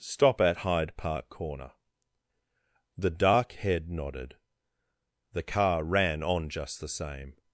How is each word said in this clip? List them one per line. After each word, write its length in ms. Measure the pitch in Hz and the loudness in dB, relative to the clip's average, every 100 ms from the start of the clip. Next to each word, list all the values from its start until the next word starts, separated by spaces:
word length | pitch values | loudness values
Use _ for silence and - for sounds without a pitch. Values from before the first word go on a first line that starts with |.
"Stop 380 | - - 139 120 | -12 4 4 6
at 160 | 90 87 | 2 4
Hyde 320 | 95 85 78 - | 0 0 0 -6
Park 320 | 85 76 - | -6 -6 -8
Corner." 460 | - 80 69 65 _ _ _ _ _ _ _ _ _ _ _ _ - | -10 -10 -10 -14 _ _ _ _ _ _ _ _ _ _ _ _ -2
The 140 | 92 | -2
dark 420 | 80 95 117 120 | 4 6 6 2
head 380 | - 101 85 80 | -4 0 0 -2
nodded, 480 | 82 71 65 64 - _ _ _ _ _ _ _ _ _ | -6 -6 -8 -12 -16 _ _ _ _ _ _ _ _ _
the 100 | 87 | -8
car 420 | - 104 98 82 | -4 2 2 2
ran 380 | 80 98 92 78 | 2 2 2 0
on 260 | 78 87 78 | 0 0 -2
just 320 | 78 73 - | -6 -8 -10
the 80 | 76 | -10
same. 480 | - 76 69 67 67 _ | -8 -8 -10 -14 -18 _